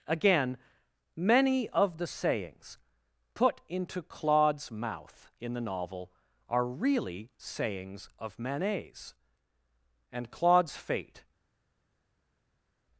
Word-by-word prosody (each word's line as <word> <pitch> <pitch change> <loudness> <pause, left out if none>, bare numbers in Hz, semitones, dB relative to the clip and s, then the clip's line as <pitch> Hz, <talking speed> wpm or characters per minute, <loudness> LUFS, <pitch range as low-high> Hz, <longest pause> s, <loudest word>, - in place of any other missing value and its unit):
Again, 155 -6 +4 0.6
many 250 +6 +4
of 180 -5 +2
the 175 - -2
sayings - - -3 0.6
put - - +3
into 180 0 -4
Claude's 150 -3 +2
mouth 110 0 -8
in 120 +1 -5
the 120 - -4
novel 90 -4 -6 0.4
are 125 +1 +2
really 125 - -1
sayings 95 -2 -6
of 110 -3 -9
Manet's. 145 - -4 1.0
And 120 -1 -7
Claude's 175 0 +4
fate - - -6
140 Hz, 90 wpm, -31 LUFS, 115-180 Hz, 1.0 s, Again